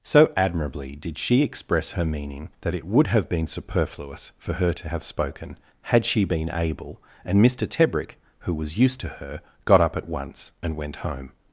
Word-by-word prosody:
So 150 +1 +7
admirably 75 -7 -2
did 75 +1 -9
she 125 - +4
express 145 - 0
her 85 - -2
meaning 75 -1 -6
that 85 - -2
it 85 -1 -7
would 130 +10 +5
have 110 -5 +2
been 80 -2 -2
superfluous 70 -2 -3
for 85 - -6
her 90 0 +1
to 85 - -9
have 80 -1 -5
spoken 75 - -2 0.3
had 120 -1 +3
she 115 -3 +3
been 80 -4 -1
able, 85 -1 -4 0.2
and 100 +3 +4
Mister 125 +3 +4
Tebrick, 165 -1 +1 0.2
who 90 - -3
was 80 +1 -5
used 130 +1 +4
to - - -6
her, - - -11 0.2
got - - +8
up - - +1
at - - -6
once 70 -5 -6
and 80 -2 -4
went 75 -1 -7
home. 65 0 -7
85 Hz, 195 wpm, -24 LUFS, 75-105 Hz, 0.3 s, got